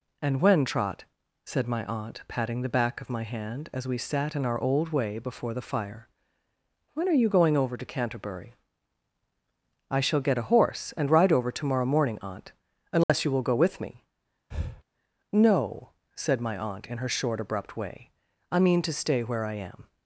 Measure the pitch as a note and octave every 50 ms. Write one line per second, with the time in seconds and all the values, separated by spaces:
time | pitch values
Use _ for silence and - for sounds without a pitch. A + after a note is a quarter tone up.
0 | _ _ _ _ - C#3+ C3+ C3 D#3+ G3+ G3 D#3+ C3+ - - B2+ G#2 G2 F2+ -
1 | - _ _ _ _ _ _ _ _ - - C#3+ A2+ A#2+ A#2+ A2+ - - A2+ A2
2 | G#2+ A2+ G#2+ - - - - A#2+ A2+ A2 A#2 B2 B2 B2 A#2 B2+ A#2+ A#2+ - -
3 | B2 - B2 A2+ A2+ G#2 A#2+ A2+ G#2+ G#2+ A#2 C3 D#3 D3 - B2+ A#2 B2+ B2+ A#2
4 | - - - C#3 C#3+ D3+ - D3 C3+ B2 A#2 - - C3 C3+ D3 E3 D#3+ D#3+ C#3+
5 | A#2 G#2 G#2 A2+ A#2+ B2+ - - - A#2 A2+ B2 - - - A#2 G#2 G2+ G#2 A2+
6 | - _ _ _ _ _ _ _ _ _ _ _ _ _ _ _ _ _ _ D4+
7 | F4 F#4+ E4 C4+ A#3 G#3+ G3 F#3 E3+ D#3+ D3+ C#3+ C3+ B2 B2 A2+ B2 - - C#3+
8 | B2 A2+ - F#2 - G#2 F#2+ F#2 G2 A2 A#2 _ _ _ _ _ _ _ _ _
9 | _ _ _ _ _ _ _ _ _ _ _ _ _ _ _ _ _ _ C3 C#3
10 | C3+ - - D3 C3 D3 C3 B2 A2+ - A#3 A#3 D3+ - - - - - - -
11 | D3 C#3 D#3 D#3+ F3+ F#3 E3 B2+ A#2 B2 - - D3+ C#3 C3+ C3 B2 B2+ C#3+ D#3
12 | D3+ B2 G#2+ - - G2 F#2 F#2+ _ - _ _ _ _ _ _ _ _ - E3+
13 | E3 - C#3+ - - D3+ C3+ C3+ A#2+ C3 B2 A#2+ D#3+ G3 - - G#2 E2+ - -
14 | _ _ _ _ _ _ _ _ _ _ - - - - - - _ _ _ _
15 | _ _ _ _ _ _ - G#3 A3 A3+ G3+ D3+ A2+ G2 G2 - - - _ _
16 | _ _ _ - - - C#3 A#2 A#2+ A2+ G#2+ F2 G#2+ G#2+ F#2+ G#2 A2+ - B2 A#2
17 | B2+ A#2+ - - - A#2+ A2+ G#2+ G#2+ - A2 G2+ - - - A2+ G#2 F2+ - -
18 | - _ _ _ _ _ _ _ _ _ - F3+ F#3 F3+ F3 F3 D#3+ - D3 -
19 | - - C#3 B2 A#2 A2+ A#2+ A2+ A2 G#2+ G#2+ G#2+ F#2+ F2+ - - - _ _ _
20 | _